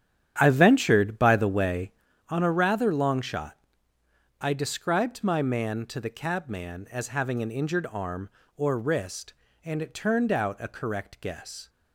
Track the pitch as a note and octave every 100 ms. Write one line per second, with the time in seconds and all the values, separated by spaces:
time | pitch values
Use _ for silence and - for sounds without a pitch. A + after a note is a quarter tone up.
0 | _ _ _ - C#3+ C3 F#3 C4+ - G#2+
1 | G2+ A2 A#2+ A2 G#2 G2 F#2+ F2+ F#2+ _
2 | _ _ - E3+ F3 E3 F3+ G#3+ A#3 D3
3 | C#3 C3 B2 F#2 D2+ - _ _ _ _
4 | _ _ _ _ C#3+ C#3+ C#3+ - - E3+
5 | B3 - G3 E3 C3+ A#2+ A2 A2 A2+ C3+
6 | A2 - D#3 F3+ D3 G2 F2 F2 G2 B2
7 | A#2 C3+ B2+ A#2+ A2+ A#2+ D3 F3 D#3+ G#2+
8 | F#2 F2+ G2 _ _ - C#3+ B2+ A#2+ D#3
9 | F#2 - - _ _ _ E3 D#3 D#3+ -
10 | G#3 A3+ A#3+ D#3 G#2 G2+ A#2 - A#2+ G2+
11 | - - G2 E2 - - - _ _